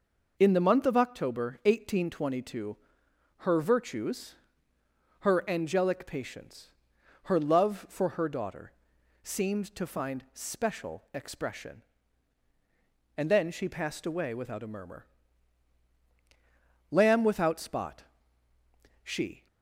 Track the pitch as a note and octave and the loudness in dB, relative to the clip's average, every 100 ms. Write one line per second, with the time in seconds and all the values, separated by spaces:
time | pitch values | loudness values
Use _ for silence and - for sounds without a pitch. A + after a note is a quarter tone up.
0 | _ _ _ _ G3+ F3+ F3+ B3 C4+ A#3+ | _ _ _ _ 6 6 6 4 4 4
1 | B3 - C#3 A#2+ A#2+ B2+ G#3 A3+ - F#3+ | 2 -2 -4 -2 -6 2 2 2 0 -2
2 | F3 - C#3+ B2+ B2+ A#2 G#2 G#2 _ _ | -2 -2 -4 -4 -6 -8 -6 -10 _ _
3 | _ _ _ _ F#3+ E3+ D#3 A#3+ - A#2 | _ _ _ _ 2 2 4 2 2 -6
4 | B2+ B3 - - _ _ _ _ _ _ | -6 -6 -12 -20 _ _ _ _ _ _
5 | _ _ G3+ F3+ F3+ E3+ D#3+ F#3 F#3 F3+ | _ _ 2 2 2 -2 0 2 2 -2
6 | - D3 A#2 - - - - _ _ _ | -6 -8 -8 -14 -18 -20 -20 _ _ _
7 | _ _ - F3+ D3 E3 G#3 G3 - - | _ _ 0 0 6 6 4 0 -14 -4
8 | F3+ - D#3+ C#3+ G2+ - - _ _ _ | -2 0 -4 -2 -6 -8 -20 _ _ _
9 | _ _ - - F#3+ G#3 F#3+ - F3+ E3 | _ _ -10 -4 -2 -2 -6 -8 -8 -6
10 | C3+ C3 - - - - A3 - F2 D#2+ | -6 -6 -10 -14 -12 -4 -4 -4 -10 -12
11 | _ C#3+ - - C3 - - G#2 _ _ | _ -12 -12 -8 -8 -8 -16 -18 _ _
12 | _ _ _ _ _ _ _ _ _ _ | _ _ _ _ _ _ _ _ _ _
13 | _ - D3+ G#3 E3 - F#3 D#3+ D#3 - | _ -6 2 2 2 -4 -6 -4 -6 -4
14 | F3 E3 D3 A#2 B2 A2 A2+ G#2 F2+ E2 | -6 -4 -4 -6 -8 -8 -10 -12 -12 -16
15 | _ _ _ _ _ _ _ _ _ _ | _ _ _ _ _ _ _ _ _ _
16 | _ _ _ _ _ _ _ _ _ D#3 | _ _ _ _ _ _ _ _ _ 4
17 | A3 A3+ A3 G3 E3 E3 - B2+ E2+ - | 6 6 4 2 0 0 -6 -6 -6 -12
18 | _ _ _ _ _ _ _ _ _ _ | _ _ _ _ _ _ _ _ _ _
19 | - - G#2+ - _ _ | -10 -6 -6 -8 _ _